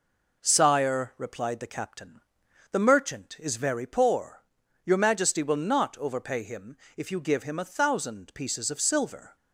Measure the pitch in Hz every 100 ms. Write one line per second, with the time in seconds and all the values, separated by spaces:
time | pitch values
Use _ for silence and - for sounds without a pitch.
0 | _ _ _ _ - - 151 143 135 131
1 | 127 - 127 - 120 117 120 - 107 -
2 | - - _ _ _ _ _ 196 220 277
3 | 277 117 92 - 156 113 139 120 127 -
4 | 254 143 85 - _ _ _ _ - 185
5 | 214 208 165 - 147 147 170 277 175 -
6 | 143 123 - 127 101 110 101 147 - -
7 | 151 185 156 139 143 156 180 - 294 240
8 | 131 104 87 - 139 - 117 147 - 302
9 | 214 - - _ _